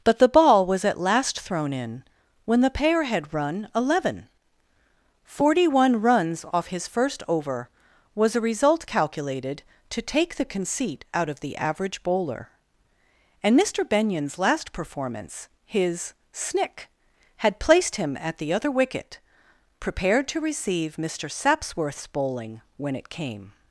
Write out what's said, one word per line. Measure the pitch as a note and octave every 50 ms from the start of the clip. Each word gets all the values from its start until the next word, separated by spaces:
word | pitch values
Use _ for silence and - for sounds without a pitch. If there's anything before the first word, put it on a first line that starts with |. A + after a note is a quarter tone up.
| _
But | A3+ A3+ -
the | B3+ A#3+
ball | - D#4 D#4+ D4+ A#3 G3 F#3
was | F3+ F#3+ F#3 -
at | G#3 - -
last | F3 F#3 G#3 B3 C4 - - -
thrown | - - F#3+ D#3+ D3+ C#3+ C#3
in | C3 A#2+ A2+ A2+ B2+ - _ _ _ _ _ _ _ _
when | - A3+ B3
the | B3+ C4
pair | C4 - C#4 D#4 E4+ E4 D4+
had | B3 A3+ F3 D3 D3+ -
run | D3+ D3 C#3+ D#3+ G3+ G#3+ - -
eleven. | A3+ B3 C4+ D#4 F#4 E4 G3 A2+ F2 - _ _ _ _ _ _ _ _ _ _ _ _ _ _ _ _ _ _ _ _
Forty | _ - - C#4+ D4 D#4 F4+ F4+
one | D#4+ C4+ C4 C4 C4 A#3+ A3
runs | G3+ A#3 B3 A3 E3+ E3 E3 D#3 - -
off | - F3 E3
his | - F#3 F3 -
first | - - A#3 B3+ C#4 - - -
over | - E3+ D#3+ C#3+ C#3 B2+ A#2+ A#2+ _ _ _ _ _ _ _ _ _ _
was | G#3 G#3+ A3 G#3+
a | A#3+
result | A3 A3+ A3+ - C#4+ C#4+ E4 D#4+ -
calculated | - - G3+ D#3 D3 - D#3+ C#3+ C#3 C3+ C3 B2 C3+ C#3+ C3+ _ _ _ _ _ _
to | - A#3
take | A3+ - - D4 E4+ E4 -
the | - C4+
conceit | - - G3 F#3 - - - C4+ G3+ C3+ - - _ -
out | E3+ E3+ D3+
of | C#3+ -
the | - C#3+ -
average | - D#3 D#3 D#3 - F#3+ G3 - -
bowler. | _ F3+ F3+ F#3+ F#3 C#3+ A#2 - - - _ _ _ _ _ _ _ _ _ _ _ _ _ _ _ _ _ _ -
And | G#3 A#3
Mister | D4 G4+ - - - F4+
Benyon's | - G#3+ G#3 A3 G#3+ F#3+ D#3 C#3+ C#3+ - -
last | F#3 G#3+ D4 D#4+ - - -
performance, | - D#3+ - - D3 C3+ B2 A2+ G#2+ G2 - - - - _ _ _ _
his | _ - G#3 F3+ F3 E3+ F3 - - _ _ _ _
"snick," | _ - - - - F#4+ F4+ C4 _ - - _ _ _ _ _ _ _ _ _ _
had | - - G#3+ G3 _
placed | - - D#4+ F4+ F4+ - -
him | - F3+ C#3+ C3+ -
at | E3+ D#3+ D#3+ -
the | D#3+ D3
other | E3+ G#3+ - D4
wicket, | C4 B3+ C4 B3+ - C3+ - _ - - _ _ _ _ _ _ _ _ _ _ _ _
prepared | - G3 - - F#3+ F#3 G#3 C4+ C#4 -
to | - D#4
receive | D4+ D#4 D4 - - G#3 F#3 E3+ D#3+ D#3 D3+
Mister | - D#3+ D#3+ - - - D3
Sapsworth's | - - - C#4 D#4 D#4 - - - F3 D#3+ C#3+ - - -
bowling | - - D3 C#3 C3+ B2+ B2 A2+ A2 A2+ A2 _ _ _
when | - C#3+ C#3+ C3+
it | B2 - -
came. | - - E3 B2+ A2 G2+ G2 G2 _ _ _ _